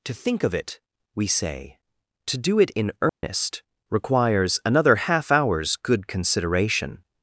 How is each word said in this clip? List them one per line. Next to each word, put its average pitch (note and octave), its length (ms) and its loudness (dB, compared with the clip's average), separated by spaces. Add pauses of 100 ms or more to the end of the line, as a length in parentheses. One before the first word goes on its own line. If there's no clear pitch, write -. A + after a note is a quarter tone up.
To B2 80 -8
think B3 300 -4
of G2 100 -2
it, - 260 -8 (340)
we G#2 140 -2
say; C#2+ 500 -4 (500)
to - 100 -4
do F#3 220 0
it F#3+ 160 6
in G#2+ 160 0 (100)
earnest, - 640 -4 (260)
requires A2 720 2
another C3+ 340 4
half E3 340 -2
hour's G#2+ 440 2
good A2 300 -2
consideration. F2+ 960 -2 (240)